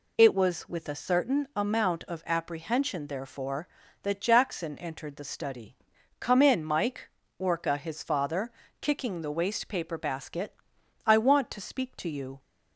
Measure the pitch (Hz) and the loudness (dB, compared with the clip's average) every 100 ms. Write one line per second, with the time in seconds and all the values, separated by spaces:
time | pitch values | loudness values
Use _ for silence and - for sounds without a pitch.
0 | _ - 220 190 185 175 - 170 - 143 | _ 6 6 8 2 2 -6 -6 -6 -8
1 | - 175 220 285 285 - 202 220 208 165 | 0 0 2 -2 -2 -2 0 2 0 -2
2 | - 165 - 165 165 165 - 247 277 165 | -6 -10 -2 -4 -2 -12 -2 -2 -2 -6
3 | 147 139 135 - 135 139 175 _ - _ | -6 -8 -8 -8 -4 -4 -8 _ -20 _
4 | 202 196 - 233 254 - 156 147 170 156 | -4 -4 4 4 4 -6 -8 -6 -8 -8
5 | 151 143 143 - 143 127 110 _ _ _ | -10 -10 -12 -8 -8 -8 -14 _ _ _
6 | _ _ - 254 285 202 156 156 214 - | _ _ 2 6 6 4 2 2 0 -2
7 | - _ _ _ 185 165 160 143 160 147 | -20 _ _ _ -2 0 0 -2 -4 -10
8 | - 147 139 165 233 _ _ _ - 285 | -2 0 0 -2 -4 _ _ _ -4 -2
9 | 247 175 156 151 185 - - 190 165 160 | -2 -4 -4 -2 -2 -2 -6 -4 -4 -4
10 | 151 135 - 165 208 _ _ _ _ _ | -4 -4 -6 -8 -8 _ _ _ _ _
11 | - 220 233 285 277 - - - 262 - | 4 6 6 4 2 -8 -10 -8 -8 -6
12 | 170 147 131 135 _ _ _ | -6 -4 -6 -10 _ _ _